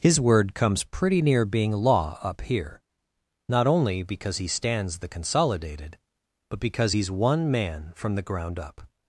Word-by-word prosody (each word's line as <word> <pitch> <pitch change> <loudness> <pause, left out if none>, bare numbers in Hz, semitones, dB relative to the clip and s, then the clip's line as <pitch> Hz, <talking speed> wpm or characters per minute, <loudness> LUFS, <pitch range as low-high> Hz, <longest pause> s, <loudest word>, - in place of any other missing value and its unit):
His 165 -1 +7
word 110 -6 +4
comes 105 -5 +2
pretty 185 -1 +1
near 135 -7 +4
being 110 0 0
law 105 -7 +2
up - - -6
here, - - -5 0.7
not 120 +1 +3
only 140 - +2
because 95 +1 -5
he 95 -2 -5
stands 100 -3 -2
the 90 - -11
Consolidated, 85 - -2 0.5
but - - -8
because 115 -1 0
he's 105 -2 0
one 135 +10 +1
man 85 -9 -3
from 105 -3 -4
the 100 - -2
ground 90 -3 -7
up. - - -13
105 Hz, 165 wpm, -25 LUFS, 90-120 Hz, 0.7 s, His